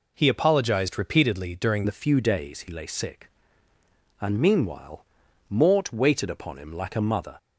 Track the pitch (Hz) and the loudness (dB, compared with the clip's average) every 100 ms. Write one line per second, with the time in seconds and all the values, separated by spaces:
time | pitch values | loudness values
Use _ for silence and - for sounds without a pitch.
0 | _ - 143 - 156 151 117 98 95 - | _ 0 2 4 4 4 2 0 0 -4
1 | 95 160 131 95 90 87 117 104 101 - | 2 4 4 0 -6 -2 0 0 -2 -4
2 | 147 139 113 95 71 73 - 82 78 - | 0 2 2 0 -4 -12 -12 -12 -10 -8
3 | 85 - - _ _ _ _ _ _ _ | -8 -10 -20 _ _ _ _ _ _ _
4 | _ _ 101 104 170 208 95 69 71 76 | _ _ -4 0 2 2 0 -6 -16 -20
5 | _ _ _ _ _ 101 165 196 185 110 | _ _ _ _ _ 2 4 4 0 0
6 | 139 139 87 85 85 67 76 82 92 113 | 2 2 -4 -8 -10 -12 -12 -8 -4 -2
7 | 107 104 87 - _ | 0 -2 -6 -18 _